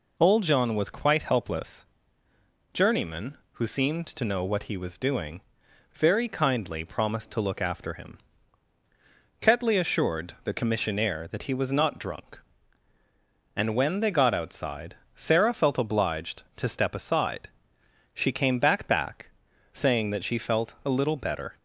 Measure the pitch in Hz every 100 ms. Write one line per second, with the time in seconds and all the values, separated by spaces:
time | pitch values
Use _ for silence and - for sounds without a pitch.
0 | _ _ 175 220 170 139 120 107 101 -
1 | 147 151 - 123 - 82 - - _ _
2 | _ _ _ _ _ _ _ - 202 220
3 | 85 80 117 143 _ - 113 - 135 160
4 | 165 - 113 98 95 104 - 98 90 -
5 | 131 127 76 80 _ _ _ - _ -
6 | 156 208 240 - 147 127 90 80 80 -
7 | 107 110 - - 101 92 90 85 85 82
8 | 82 82 _ _ _ _ _ _ _ _
9 | _ _ _ _ - 240 233 202 170 -
10 | 120 82 90 - - - 117 113 - 101
11 | 110 80 82 104 - 131 131 139 151 -
12 | 95 76 - - _ _ _ _ _ _
13 | _ _ _ _ _ - 110 110 143 190
14 | 214 165 127 92 85 - 76 71 82 -
15 | _ - - 160 220 226 151 139 110 107
16 | 92 80 80 - _ - 123 - 98 101
17 | - 160 92 55 - _ _ _ _ _
18 | _ - 135 127 135 127 143 190 - 90
19 | 67 - - _ _ _ _ - 139 120
20 | 107 101 - 117 - 113 117 - 143 131
21 | 143 151 92 69 69 -